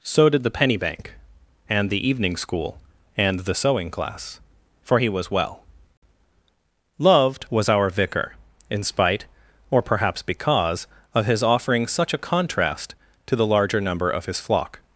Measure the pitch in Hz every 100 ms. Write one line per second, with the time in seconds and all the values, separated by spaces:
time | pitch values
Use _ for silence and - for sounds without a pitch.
0 | - - 156 147 120 - 131 104 85 78
1 | - - - - _ _ - 104 101 101
2 | 131 131 95 67 - 87 69 - - _
3 | _ - 98 95 92 90 139 123 85 -
4 | 78 - - - - _ _ _ - 120
5 | 120 95 85 95 69 - _ - _ _
6 | _ _ _ _ _ _ _ _ _ -
7 | 165 165 131 135 - 113 107 104 98 90
8 | 92 - - - - _ _ 104 101 -
9 | 90 101 - _ _ _ _ 127 - 107
10 | 104 - - - - 131 82 90 - -
11 | _ 117 107 110 113 120 - 120 117 -
12 | 170 - - 175 175 - 82 76 - -
13 | _ _ - 120 107 104 101 110 98 87
14 | 90 - - 92 - 98 - - _